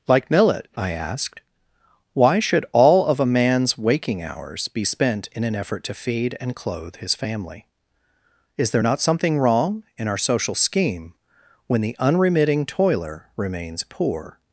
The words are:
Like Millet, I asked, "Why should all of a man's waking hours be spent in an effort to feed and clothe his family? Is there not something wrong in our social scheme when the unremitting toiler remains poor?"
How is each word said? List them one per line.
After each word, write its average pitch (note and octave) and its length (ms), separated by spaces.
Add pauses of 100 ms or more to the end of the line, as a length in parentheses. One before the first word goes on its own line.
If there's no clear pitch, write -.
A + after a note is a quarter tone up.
Like C3 240
Millet, E3+ 440
I F#2+ 160
asked, E2 500 (720)
"Why C#3 260
should F3+ 340
all D3 320
of C3+ 140
a C#3 60
man's B2 520
waking A2 460
hours C#2+ 440
be A2 160
spent G#2+ 500
in A2+ 100
an A2+ 120
effort G2+ 300
to - 80
feed A#2+ 460
and B2 160
clothe E2+ 400
his - 200
family? G#2 520 (920)
Is B2 140
there A2+ 120
not A#2 200
something D#3+ 380
wrong C#3 440 (140)
in A2 100
our G2+ 100
social A2+ 380
scheme F2+ 600 (520)
when A#2 140
the A2 180
unremitting D3+ 680
toiler F2 720
remains F2 480
poor?" D#2+ 560 (140)